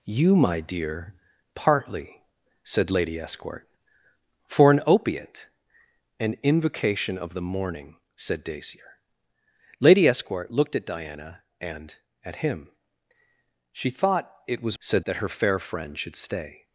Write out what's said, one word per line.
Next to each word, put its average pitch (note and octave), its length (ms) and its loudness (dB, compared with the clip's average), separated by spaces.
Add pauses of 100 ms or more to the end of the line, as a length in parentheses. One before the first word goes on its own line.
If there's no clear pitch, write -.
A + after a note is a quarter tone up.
'You, D3+ 320 4
my F2+ 260 4
dear, D#2+ 540 -8 (400)
partly,' B2+ 680 -2 (400)
said F2+ 260 0
Lady E2 300 0
Esquart. - 480 -10 (800)
'For C#3+ 240 8
an C#3+ 140 4
opiate?' G2+ 640 0 (720)
'An A2 240 -2
invocation C#3+ 760 0
of F2 160 -10
the F2+ 80 -6
morning,' F2+ 560 -6 (180)
said - 280 -4
Dacier. - 560 -10 (800)
Lady F3 280 8
Esquart G2 440 -2
looked C#3 240 0
at A2+ 100 -2
Diana D#2 560 -10 (180)
and, D#2 360 -12 (280)
at F2 140 -12
him. E2 320 -6 (1040)
She - 180 -4
thought F#3+ 420 0 (160)
it B2 140 -4
was A2 180 -4
said - 260 0
that F#2 120 -4
her G2+ 120 -4
fair G2 300 0
friend D2+ 380 -10
should - 180 -10
stay. - 500 -8 (100)